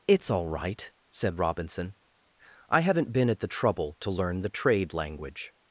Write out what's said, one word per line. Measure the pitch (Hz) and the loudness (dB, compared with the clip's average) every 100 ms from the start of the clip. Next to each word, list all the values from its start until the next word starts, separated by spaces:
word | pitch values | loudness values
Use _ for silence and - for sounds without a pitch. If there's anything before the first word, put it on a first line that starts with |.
| - | 4
"It's | 196 - | 2 4
all | 98 82 | 0 0
right," | 78 87 107 - _ _ | -4 -4 -6 -12 _ _
said | - 107 85 | -2 -2 2
Robinson. | 82 85 85 - 90 - _ _ _ _ - - - | 0 0 -6 -6 -6 -10 _ _ _ _ -20 -20 0
"I | 156 | 2
haven't | 170 180 - | 4 2 2
been | 123 123 | 2 2
at | 110 | 2
the | 104 | -2
trouble | - 117 92 76 - | 2 2 2 -4 -4
to | 104 | -4
learn | 92 90 92 | 0 0 -2
the | 90 | -4
trade | - 139 104 87 | 0 2 2 0
language." | 82 76 76 71 - - _ _ | -4 -6 -8 -10 -12 -16 _ _